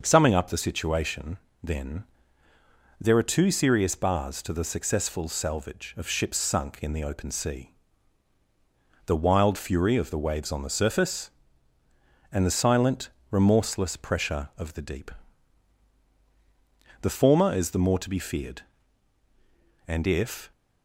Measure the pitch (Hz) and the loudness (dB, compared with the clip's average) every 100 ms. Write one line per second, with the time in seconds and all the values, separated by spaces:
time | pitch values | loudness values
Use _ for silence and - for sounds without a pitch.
0 | - 160 147 92 - 85 - - 80 80 | 6 6 8 4 2 -4 -4 -4 -2 0
1 | 78 - 71 92 _ _ - 73 67 80 | -2 -6 -10 -10 _ _ -6 -6 -6 -10
2 | - _ _ _ _ _ _ _ _ _ | -12 _ _ _ _ _ _ _ _ _
3 | 110 113 - - 190 - 139 117 92 - | 4 4 4 2 2 4 4 4 2 0
4 | 95 87 67 - - 80 85 - - 104 | 0 0 -2 -8 -6 -4 -4 -4 -2 -2
5 | - - 80 - 78 78 73 - - - | -2 -6 -6 -4 -4 -4 -8 -14 -14 -12
6 | 85 - - - - 92 69 - 76 78 | -6 -4 -4 -4 -2 -2 -4 -8 -6 -4
7 | 73 71 76 - - 80 62 _ _ _ | -6 -8 -8 -6 -6 -8 -14 _ _ _
8 | _ _ _ _ _ _ _ _ _ _ | _ _ _ _ _ _ _ _ _ _
9 | - 80 87 95 101 95 - 90 95 123 | -2 0 4 4 4 0 -2 0 2 0
10 | 78 80 78 76 - 76 69 - 107 - | -2 -4 -4 -4 -6 -8 -6 0 0 2
11 | 180 - - _ _ _ _ _ _ _ | -2 -4 -12 _ _ _ _ _ _ _
12 | _ _ _ 101 92 - 120 123 127 127 | _ _ _ 0 0 2 4 4 4 0
13 | - _ _ 98 98 110 110 - 92 - | -10 _ _ 4 6 6 2 -4 -4 -6
14 | - 98 - 76 71 - 82 - 71 69 | -4 -2 -2 -4 -6 -10 -10 -10 -10 -12
15 | - - - _ _ _ _ _ _ _ | -12 -18 -20 _ _ _ _ _ _ _
16 | _ _ _ _ _ _ _ _ _ - | _ _ _ _ _ _ _ _ _ -4
17 | 101 - 131 156 196 95 85 92 92 92 | -4 4 6 6 4 0 0 2 2 2
18 | - 95 - 78 64 62 - _ _ _ | -2 -6 -4 -6 -6 -14 -20 _ _ _
19 | _ _ _ _ _ _ _ _ - 80 | _ _ _ _ _ _ _ _ -6 -2
20 | 92 85 120 - - _ _ _ | 2 2 0 -6 -16 _ _ _